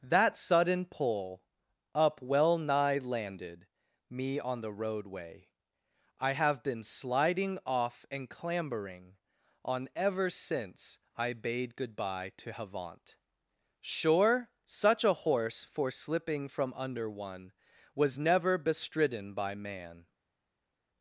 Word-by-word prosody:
That 175 +9 +5
sudden 180 +1 +4
pull 100 - -4 0.5
up 155 -2 +3
well 145 +6 +4
nigh 145 -2 +2
landed 100 -9 -6 0.4
me 130 +3 -3
on 125 -2 -4
the 110 -1 -6
roadway. 105 -5 -8 0.7
I 135 +1 +1
have 150 -2 +1
been 130 -5 -3
sliding 160 - +2
off 120 -2 -1
and 135 -2 -7
clambering 100 - -6 0.5
on 130 +1 -3
ever 190 -1 +1
since - - 0 0.2
I 120 +1 -1
bade 120 +1 -4
goodbye 95 -7 -5
to 115 - -10
Havant. 95 -7 -11 0.6
Sure, 225 +10 +4
such 215 +2 +4
a 195 -7 +3
horse 115 -7 +1
for 130 - -3
slipping 155 -3 -1
from 135 -1 -3
under 125 -4 -5
one 95 -2 -11 0.4
was 145 -2 +2
never 180 +4 +4
bestridden 150 - +1
by 100 0 -4
man. 90 -5 -11
130 Hz, 115 wpm, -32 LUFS, 105-155 Hz, 0.7 s, That